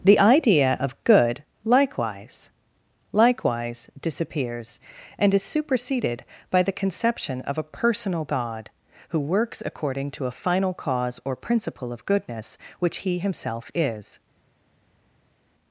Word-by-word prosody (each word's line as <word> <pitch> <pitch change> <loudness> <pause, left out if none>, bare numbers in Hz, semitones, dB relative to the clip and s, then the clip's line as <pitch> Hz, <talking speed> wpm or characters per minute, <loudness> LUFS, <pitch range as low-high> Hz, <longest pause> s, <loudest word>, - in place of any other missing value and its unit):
The 200 +3 +8
IDEA 200 - +6
of 135 -1 -3
good 145 - +5 0.2
likewise 205 - 0 0.6
likewise 120 - +2
disappears 125 -8 -2 0.4
and 200 -1 +5
is 195 0 +4
superseded 255 - 0 0.3
by 185 0 +4
the 195 - -1
conception 195 - 0
of 140 +3 -4
a 155 - -6
personal 195 -6 0
God, 115 -5 -4 0.4
who 160 - -1
works 195 - 0
according 140 -1 -4
to 135 - -4
a 125 - -4
final 185 +6 0
cause 125 -7 -2
or 135 0 -2
principle 175 - -3
of 120 - -12
goodness 120 - -1 0.2
which 175 -2 +1
he 180 -2 -2
himself 170 - -3
is. 115 - -3
160 Hz, 120 wpm, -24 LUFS, 125-200 Hz, 0.6 s, The